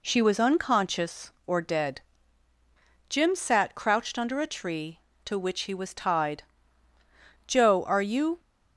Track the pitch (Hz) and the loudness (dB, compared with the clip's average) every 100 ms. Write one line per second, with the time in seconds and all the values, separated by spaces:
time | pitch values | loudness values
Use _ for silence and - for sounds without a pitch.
0 | - 247 214 202 240 330 - 226 190 - | 0 2 2 4 2 2 2 2 2 -4
1 | 170 - - _ - 175 170 160 147 131 | -4 -8 -20 _ -4 -4 0 -2 -2 -6
2 | _ _ _ _ _ _ _ _ _ _ | _ _ _ _ _ _ _ _ _ _
3 | _ 277 330 381 - 226 185 - 220 208 | _ 0 2 0 0 2 2 -2 0 0
4 | - - 233 269 311 - 185 160 156 160 | 0 -6 -4 -4 -6 -6 -6 -6 -8 -12
5 | _ _ - 202 185 185 - 190 185 - | _ _ -8 -4 -4 -4 -8 -8 -8 -4
6 | 190 165 151 147 _ _ _ _ _ _ | 0 0 0 -4 _ _ _ _ _ _
7 | _ _ - _ - 262 226 190 - 196 | _ _ -20 _ 0 4 6 6 2 0
8 | 202 240 311 339 _ _ _ | 0 0 -2 -4 _ _ _